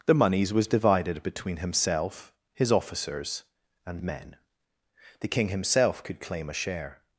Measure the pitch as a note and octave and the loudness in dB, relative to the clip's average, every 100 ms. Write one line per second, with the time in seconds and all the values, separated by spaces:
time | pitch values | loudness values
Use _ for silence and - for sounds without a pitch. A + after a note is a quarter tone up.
0 | - D#3+ G2+ F#2+ G2 G#2+ G#2+ A#2 A2 F#2+ | 4 6 6 4 2 2 2 4 6 4
1 | F2 D2+ F#2 - G2 E2 F2+ F2 - D#2 | 2 -4 -6 -6 -8 -4 -4 -2 0 0
2 | F2+ - - _ _ - B2 G#2 - - | -2 -8 -20 _ _ -2 2 2 2 -10
3 | - C#2+ C#2+ - _ _ _ _ - F2 | -8 -8 -8 -12 _ _ _ _ -12 -8
4 | F2 C#2 - - _ _ _ _ _ _ | -6 -8 -12 -20 _ _ _ _ _ _
5 | - _ G#2+ C3 G#2 F#2+ F#2 C3 A#2+ - | -20 _ -2 0 0 -2 0 4 2 0
6 | - F#2 - E2+ D2+ D2+ - F2+ C#2+ - | -10 -12 -8 -8 -6 -6 -6 -6 -10 -14
7 | _ | _